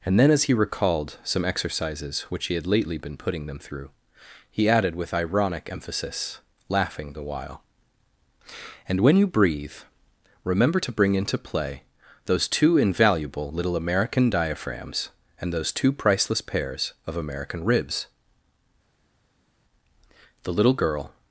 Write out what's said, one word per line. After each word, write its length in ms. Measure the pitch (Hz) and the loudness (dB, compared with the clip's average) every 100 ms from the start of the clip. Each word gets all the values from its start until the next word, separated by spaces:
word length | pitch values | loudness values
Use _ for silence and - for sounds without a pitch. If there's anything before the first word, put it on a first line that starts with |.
and 140 | - 98 | 4 6
then 120 | 139 | 6
as 120 | 147 | 6
he 100 | - | 4
recalled 640 | 117 104 - 95 82 76 - | 2 2 2 2 2 -4 -10
some 220 | - 92 | -4 -2
exercises 760 | 90 - 82 - 80 78 71 69 - | -2 -2 -4 -4 -4 -6 -8 -8 -6
which 180 | 82 - | -6 -2
he 80 | |
had 120 | 85 82 | -2 2
lately 300 | 104 80 80 | 0 0 -6
been 200 | 73 73 | -6 -6
putting 280 | - 82 | -6 -4
them 140 | 73 69 | -6 -10
through, 300 | - 69 69 _ _ _ - - _ | -10 -12 -12 _ _ _ -20 -20 _
he 180 | - 107 | 0 4
added 260 | 113 95 | 4 2
with 180 | 82 85 | -2 -4
ironic 560 | 87 85 98 98 82 - | -2 0 0 0 -2 -8
emphasis, 720 | 87 - - 71 - - - _ _ _ | -12 -8 -8 -8 -8 -10 -12 _ _ _
laughing 440 | 98 90 - 76 | 0 0 -6 -10
the 100 | 73 | -10
while: 400 | 73 69 69 - _ _ _ _ _ _ _ _ - - - - - | -8 -6 -8 -14 _ _ _ _ _ _ _ _ -20 -16 -16 -16 -2
"And 140 | 92 | 4
when 160 | 117 185 | 6 6
you 100 | 202 | 4
breathe, 460 | 110 95 73 73 - - _ _ _ _ _ | 4 4 4 -6 -14 -20 _ _ _ _ _
remember 340 | 92 92 127 160 | 0 4 4 2
to 140 | - | -2
bring 240 | 107 98 | 2 2
into 240 | 98 98 127 | 2 0 -4
play 420 | - 87 71 71 _ _ - - - | -2 -4 -4 -8 _ _ -20 -14 -2
those 200 | 92 - | 0 0
two 300 | - 156 165 | 2 4 6
invaluable 760 | 107 90 110 87 73 73 73 | 4 4 4 4 -2 -6 -4
little 240 | 80 87 | -2 0
American 540 | 87 85 92 117 - 123 | 0 0 0 0 2 2
diaphragms 800 | 92 80 76 - - - - - _ _ _ | 2 -2 -4 -8 -10 -8 -8 -8 _ _ _
and 100 | 90 | -4
those 200 | 82 78 | -2 -4
two 200 | - 135 | 0 0
priceless 500 | 139 - 98 - 113 | 0 -2 -2 0 -4
pairs 520 | - 90 67 67 - _ - | -2 -4 -4 -6 -8 _ -8
of 100 | 85 | -6
American 460 | 76 69 71 82 | -6 -8 -8 -4
ribs!" 420 | 87 117 69 - - _ _ _ _ _ _ _ _ _ _ _ _ _ _ _ _ _ _ _ _ _ - _ | 0 0 -2 -10 -10 _ _ _ _ _ _ _ _ _ _ _ _ _ _ _ _ _ _ _ _ _ -20 _
The 100 | - | -4
little 220 | 87 113 | 2 4
girl 400 | 135 80 76 76 _ _ | 4 0 -2 -8 _ _